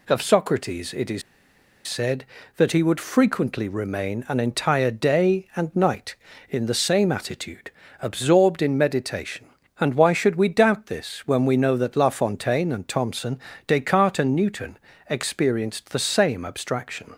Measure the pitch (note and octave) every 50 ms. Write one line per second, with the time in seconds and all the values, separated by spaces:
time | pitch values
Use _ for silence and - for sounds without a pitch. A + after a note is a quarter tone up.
0 | _ - C#3 - - - G#3+ F#3+ - - D3 - - - F2+ F2 F2 - - -
1 | B2 G#2 G#2+ G2 - _ _ _ _ _ _ _ _ _ _ _ _ - - -
2 | A#2+ B2 C3+ C3 - _ - - - - _ - E3 - - E3 D#3+ D#3+ E3 D#3+
3 | - - - B3+ C4 A3 - - D#3+ A#2+ - A#2+ G#2+ G2 F#2+ G#2+ G#2 G2 G2 G2
4 | G2 G2 G2+ A2+ B2+ - C#3 B2 A#2+ A#2+ A#2+ - - D#3+ D3 C#3 C3 B2 A2+ A2
5 | - C#3+ C#3 E3 F3+ F#3 F#3+ F#3+ F#3 _ - F3+ E3+ D#3+ - F3+ F#3+ E3+ A2+ -
6 | _ - - _ _ - - - - _ - B2+ A2+ A2+ A2+ - - - F3 G3+
7 | G#3 F#3 C#3 G2+ - - - _ - - E2+ - - - _ _ - - - -
8 | - A#2 - - B2 C#3 E3+ F#3 F#3+ F#3+ E3 - D#3+ C#3 C#3 C3+ D3 C#3+ C#3 B2+
9 | B2+ - - F2+ D2 - - - - _ _ _ _ _ _ - E3 C#3+ B2+ C3+
10 | D#3+ E3+ F3 - - G3+ E3+ E3 G3 G3 - - A3 A3 G#3 G#3+ - - F#2 D#2
11 | - - - - - - C3+ B2+ C3 C3+ C3 B2+ C3+ C3+ C3 B2 B2 A#2+ - C#3+
12 | C#3+ C3+ - - C3 G#2+ G#2 - - B2 A#2+ C#3+ F3 F3 C3 G#2 F#2 - - C3+
13 | B2 A2+ - - - A#2+ C3+ B2+ - - - - _ - D3 D3 C#3+ - - F#3+
14 | G3 F#3+ F#3 - C#3+ C3 C3+ D#3+ G3+ G3+ G#3 - G2+ F#2+ G2 - _ - - _
15 | _ - D3+ B2 - - - - D#3 C3 A#2+ A2+ A2 A2 - - _ - - C3+
16 | - - - - G3+ E3 A2+ F2+ F2 F2 - - - - B2+ B2 - - - -
17 | - - -